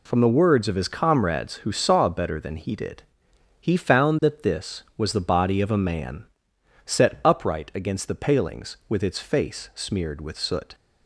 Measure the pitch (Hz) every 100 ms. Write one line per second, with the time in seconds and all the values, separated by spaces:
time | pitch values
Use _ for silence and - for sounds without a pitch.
0 | - 120 120 123 180 135 107 95 90 -
1 | 165 147 92 76 57 - 110 - - 185
2 | 110 87 87 80 73 80 - 110 50 -
3 | _ _ _ _ _ _ - 175 - 131
4 | 147 156 151 147 104 82 - - _ -
5 | 107 107 90 87 90 98 101 107 92 82
6 | 64 71 - _ _ _ _ _ - -
7 | 120 - 156 170 98 80 76 101 95 98
8 | - 85 - 139 90 58 - - _ 104
9 | 98 - - 147 85 - - - - 98
10 | 82 76 76 - - 87 - - _ _